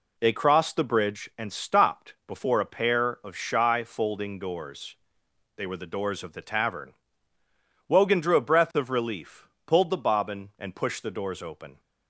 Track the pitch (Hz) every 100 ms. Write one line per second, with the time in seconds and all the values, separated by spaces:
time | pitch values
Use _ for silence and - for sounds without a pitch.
0 | _ _ 117 113 151 151 160 - 131 117
1 | 104 101 - - 107 - - 202 131 -
2 | - - - 98 135 117 95 - 117 120
3 | 120 117 101 - - 120 117 120 113 -
4 | 107 104 101 98 95 87 71 69 - -
5 | _ _ _ _ _ - 95 90 85 101
6 | 101 98 87 82 - 107 113 90 67 _
7 | _ _ _ _ _ _ _ _ _ 175
8 | 190 190 156 165 120 160 165 147 127 127
9 | 117 98 - - _ _ - 165 180 156
10 | 113 107 98 101 98 _ 98 - 127 -
11 | 113 98 98 87 85 76 73 67 _ _